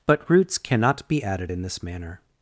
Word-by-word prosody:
But 150 -1 +3
roots 185 +3 +4
cannot 125 +2 0
be 150 -3 -1
added 90 -2 -5
in 90 0 -6
this 95 -1 -7
manner. 85 0 -12
95 Hz, 200 wpm, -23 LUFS, 90-150 Hz, -, roots